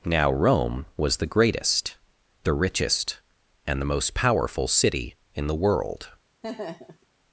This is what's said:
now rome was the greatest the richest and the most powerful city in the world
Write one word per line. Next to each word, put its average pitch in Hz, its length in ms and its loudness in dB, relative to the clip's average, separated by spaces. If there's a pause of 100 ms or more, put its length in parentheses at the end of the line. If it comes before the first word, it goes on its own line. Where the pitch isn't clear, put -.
now 78 260 2
rome 67 560 2 (100)
was 73 200 0
the 80 100 -2
greatest - 680 0 (460)
the 85 100 2
richest - 680 -2 (480)
and 69 120 -2
the 69 60 -2
most 71 300 -2
powerful 69 520 0
city - 460 0 (220)
in 73 100 -4
the 76 80 -2
world 78 600 -2 (1200)